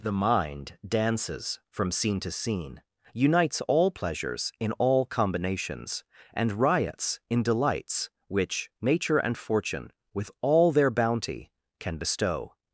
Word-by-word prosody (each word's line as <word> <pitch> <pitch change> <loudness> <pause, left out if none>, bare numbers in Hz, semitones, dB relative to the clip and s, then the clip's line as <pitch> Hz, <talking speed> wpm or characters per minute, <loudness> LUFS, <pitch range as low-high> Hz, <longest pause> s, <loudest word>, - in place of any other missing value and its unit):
The 110 - -2
mind 95 - 0
dances 115 0 -1
from 90 - -2
scene 100 +1 +1
to 90 - -5
scene, 85 - -4 0.3
unites 155 +7 +3
all 175 +5 +5
pleasures 80 - -4
in 110 -1 -1
all 130 +1 +3
combinations, 95 -5 -2 0.3
and 115 -1 +1
riots 100 - +1
in 120 0 +3
delights 120 +5 0 0.2
which - - -1
Nature 150 +5 +3
and 120 +1 -1
fortune, 110 -2 -3 0.2
with 100 +2 -5
all 160 +5 +6
their 145 -2 +5
bounty, 115 -1 -1 0.3
can 80 - -6
bestow. - - -1
115 Hz, 125 wpm, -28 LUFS, 95-130 Hz, 0.3 s, all